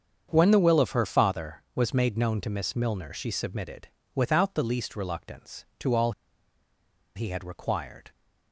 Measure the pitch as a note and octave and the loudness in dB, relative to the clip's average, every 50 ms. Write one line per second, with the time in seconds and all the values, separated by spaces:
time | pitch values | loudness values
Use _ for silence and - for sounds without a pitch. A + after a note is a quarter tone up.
0 | _ _ _ _ _ _ D#3+ D#3+ E3+ G3 G#3+ G#3 F3 E3 E3 D#3 B2+ - - B2 | _ _ _ _ _ _ 4 4 6 6 6 6 6 6 6 6 4 2 2 0
1 | A2 - - C#3 A2+ G2 F2+ F2+ D#2+ D#2 D#2 - _ _ _ B2+ B2 - - B2+ | 0 2 4 4 4 4 2 -2 -6 -8 -10 -16 _ _ _ -2 0 0 2 0
2 | B2 B2 G2+ A2 A#2+ A2+ A2 G#2 - A2+ G#2 G2+ F#2+ - - A#2+ A#2+ A#2 G#2+ F#2+ | 0 2 0 0 0 0 0 -2 -2 -4 -4 -4 -4 -4 -4 -2 -2 -2 -2 -4
3 | E2 C#2+ - - - A#2+ G#2 - - F#2+ F#2+ A2 F#2 - - - - _ _ _ | -6 -10 -12 -8 -6 -6 -4 -4 -6 -6 -6 -6 -8 -8 -10 -16 -16 _ _ _
4 | _ _ _ C3+ B2+ - D3+ D#3+ G3 G3 _ - C3 A2+ B2 B2+ - - - A2 | _ _ _ -2 0 2 2 2 2 0 _ -2 -2 0 -2 -4 -4 -6 -6 -6
5 | F#2+ F2+ E2+ E2 _ - - C2+ _ - - - - _ _ _ - C3+ A#2+ A2+ | -4 -4 -4 -6 _ -14 -16 -16 _ -18 -20 -20 -20 _ _ _ -2 0 2 2
6 | A#2 A#2 A2+ _ _ _ _ _ _ _ _ _ _ _ _ _ _ _ _ _ | 2 0 -2 _ _ _ _ _ _ _ _ _ _ _ _ _ _ _ _ _
7 | _ _ _ G2+ A2+ G2 F2+ F2+ - F2 F2+ - - - G#2+ E2+ D2 B1+ A2 A#2 | _ _ _ -6 -6 -4 -4 -6 -6 -8 -14 -8 -4 -4 -4 -4 -4 -10 -16 -20
8 | _ - _ _ _ _ _ _ _ _ | _ -20 _ _ _ _ _ _ _ _